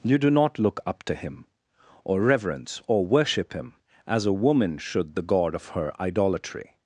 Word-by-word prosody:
You 130 +5 +4
do 145 0 +3
not 150 +1 +4
look 105 -2 +1
up - - -6
to - - -3
him, - - -12 0.6
or 95 0 0
reverence, 100 - 0
or 105 -5 +2
worship 145 +9 +2
him 60 - -10 0.3
as 110 -1 0
a 100 - +3
woman 100 - +2
should 75 0 -4
the 95 - -2
god 85 -2 +1
of - - -8
her - - -4
idolatry. 95 -1 -2
100 Hz, 185 wpm, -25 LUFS, 90-130 Hz, 0.6 s, You